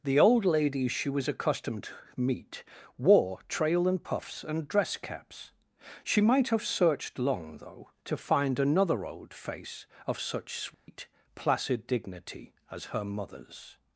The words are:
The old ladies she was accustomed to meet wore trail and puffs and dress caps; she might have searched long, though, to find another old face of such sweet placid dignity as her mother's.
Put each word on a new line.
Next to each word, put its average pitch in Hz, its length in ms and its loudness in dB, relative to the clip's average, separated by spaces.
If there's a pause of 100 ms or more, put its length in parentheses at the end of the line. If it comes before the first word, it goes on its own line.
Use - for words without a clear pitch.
The 139 160 4
old 214 260 6
ladies 143 460 2
she - 180 -2
was 139 180 -2
accustomed 131 560 -2
to - 100 -12 (240)
meet - 460 -4 (340)
wore 123 500 4
trail 175 400 0
and 185 160 0
puffs - 440 -6
and 151 240 -4
dress - 280 0
caps; - 540 -12 (540)
she - 160 2
might 254 300 4
have 226 140 0
searched - 540 2
long, 92 400 -2
though, 87 320 -14 (160)
to 156 100 -2
find 139 440 2
another 143 480 2
old 82 260 -12
face - 540 -12 (180)
of - 160 -4
such - 380 -8
sweet - 480 -16 (260)
placid 131 540 0
dignity - 640 -6 (160)
as - 240 -10
her 107 120 -2
mother's. 101 760 -10 (160)